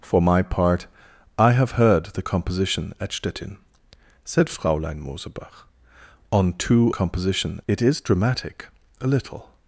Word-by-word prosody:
"For - - +2
my 90 +1 +4
part, 90 -1 0 0.5
I 115 +3 +7
have 130 -1 +2
heard 110 -8 +4
the 95 -2 -8
composition 95 0 -3
at - - -7
Stettin," - - -7 0.7
said - - +1
Fraulein 80 -1 -3
Mosebach. 70 -2 -13 0.6
"On 95 -4 +3
two 115 +6 +3
composition. 95 -1 -2
It 100 - -1
is 135 +7 +3
dramatic, 110 +5 -1 0.3
a 130 - -4
little." 135 -3 -3
95 Hz, 130 wpm, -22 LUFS, 90-115 Hz, 0.7 s, I